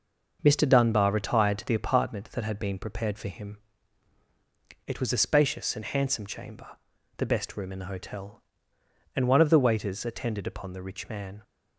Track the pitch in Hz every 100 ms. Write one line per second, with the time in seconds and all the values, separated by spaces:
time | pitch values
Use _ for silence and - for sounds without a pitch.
0 | _ _ _ _ 151 - 135 127 117 107
1 | 101 104 - 117 104 104 - 110 - 127
2 | 127 107 - - 110 104 101 95 110 -
3 | 107 101 98 - 101 104 _ _ _ _
4 | _ _ _ _ _ _ _ - - -
5 | 123 120 - 151 147 - - - 110 139
6 | 139 - 101 - 104 104 - - _ _
7 | _ - 120 113 - - 95 95 92 95
8 | - 101 98 - _ _ _ _ _ _
9 | _ - 123 135 156 156 127 110 104 95
10 | 120 - 120 104 95 - 92 92 95 -
11 | - 107 98 104 _ _ _